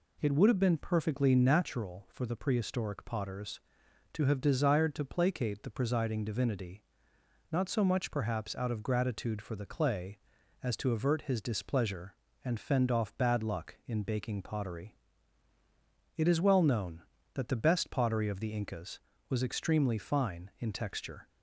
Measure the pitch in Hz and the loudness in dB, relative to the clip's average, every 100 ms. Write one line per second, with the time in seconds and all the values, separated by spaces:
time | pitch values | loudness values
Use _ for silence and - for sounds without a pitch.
0 | _ _ 147 143 214 196 185 165 - 170 | _ _ 0 6 6 6 4 2 2 2
1 | 165 139 139 127 127 156 - 127 98 90 | 2 2 4 6 6 4 2 -4 -6 -8
2 | - - 120 117 - 123 - 127 110 101 | -16 -8 -4 -2 0 0 0 -4 -4 -6
3 | - 113 98 95 104 - _ _ _ _ | -4 -4 -4 -6 -10 -12 _ _ _ _
4 | _ - 139 139 143 131 143 147 160 - | _ -2 0 2 2 2 4 4 2 -2
5 | 139 - 180 - 113 104 120 - 120 120 | -4 0 0 0 -4 -4 -8 -4 0 0
6 | 113 107 107 107 123 98 90 95 _ _ | 0 -2 -2 0 0 -2 -8 -12 _ _
7 | _ _ _ _ _ 160 185 - 190 185 | _ _ _ _ _ -2 0 2 2 2
8 | - 147 113 110 110 - 123 113 107 123 | -2 -2 0 -2 -4 -4 -2 -2 0 0
9 | 127 113 120 104 - 101 101 - 147 98 | 0 -2 -4 -4 -6 -8 -8 0 0 0
10 | 92 104 _ _ _ _ 127 113 131 113 | -6 -12 _ _ _ _ -6 -2 0 0
11 | 135 151 - 117 120 110 - 135 110 92 | 0 0 -2 -4 -2 -6 -2 -2 0 -4
12 | 90 _ _ _ 127 117 - 135 127 120 | -10 _ _ _ -6 -6 0 2 4 2
13 | 110 - 123 120 110 90 - - - 113 | -2 -2 0 2 0 -4 -6 -16 -4 -4
14 | 101 107 - 101 - 107 95 85 104 _ | -2 -4 -2 -6 -4 -6 -4 -8 -10 _
15 | _ _ _ _ _ _ _ _ _ _ | _ _ _ _ _ _ _ _ _ _
16 | _ - 156 165 190 190 160 117 90 82 | _ -2 0 2 4 4 4 2 -2 -8
17 | _ _ _ - 127 117 147 180 - - | _ _ _ -8 -4 2 2 2 -2 -2
18 | 120 110 107 95 107 107 104 85 85 - | 0 0 0 -2 -4 -4 -6 -8 -12 -16
19 | _ _ _ 127 123 - - 156 135 113 | _ _ _ -2 -2 -2 2 2 4 0
20 | - 143 117 85 92 _ 113 - 104 - | 0 0 0 -4 -12 _ -6 -4 -6 -6
21 | - 76 - _ | -10 -14 -18 _